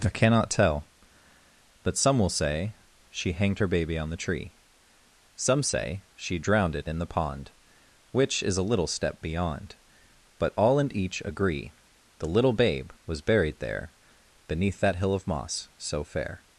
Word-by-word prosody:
I 110 Hz, -, +3 dB
cannot 110 Hz, +3 st, +5 dB
tell; 80 Hz, -8 st, +3 dB, 1.0 s
but -, -, -1 dB
some 135 Hz, -1 st, +6 dB
will 100 Hz, -7 st, +4 dB
say 80 Hz, +9 st, -1 dB, 0.4 s
She 95 Hz, -, -2 dB
hanged 100 Hz, +2 st, 0 dB
her 105 Hz, -3 st, +2 dB
baby 85 Hz, -2 st, 0 dB
on 80 Hz, 0 st, -4 dB
the 85 Hz, -, -5 dB
tree, -, -, -5 dB, 0.8 s
Some 130 Hz, +3 st, +3 dB
say 100 Hz, -6 st, -1 dB
she 90 Hz, -, -4 dB
drowned 95 Hz, -2 st, +2 dB
it 75 Hz, +2 st, -6 dB
in 80 Hz, +1 st, -4 dB
the 85 Hz, -, -2 dB
pond, 70 Hz, -5 st, -4 dB, 0.6 s
Which 135 Hz, +3 st, +3 dB
is 100 Hz, -, 0 dB
a -, -, +2 dB
little 115 Hz, +6 st, +1 dB
step -, -, -2 dB
beyond, 80 Hz, -2 st, -5 dB, 0.6 s
But -, -, 0 dB
all 140 Hz, +2 st, +6 dB
and 140 Hz, -2 st, 0 dB
each 95 Hz, -1 st, -2 dB
agree, 95 Hz, -7 st, -2 dB, 0.5 s
The 80 Hz, -, -4 dB
little 120 Hz, +9 st, +4 dB
babe 105 Hz, -, +2 dB
was 80 Hz, -3 st, -6 dB
buried 80 Hz, -5 st, +3 dB
there, -, -, -6 dB, 0.6 s
Beneath 95 Hz, +4 st, -1 dB
that 100 Hz, -3 st, +3 dB
hill 95 Hz, +1 st, 0 dB
of 95 Hz, 0 st, -3 dB
moss -, -, -4 dB
so 75 Hz, -, -4 dB
fair. -, -, -7 dB
95 Hz, 165 wpm, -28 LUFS, 80-105 Hz, 1.0 s, some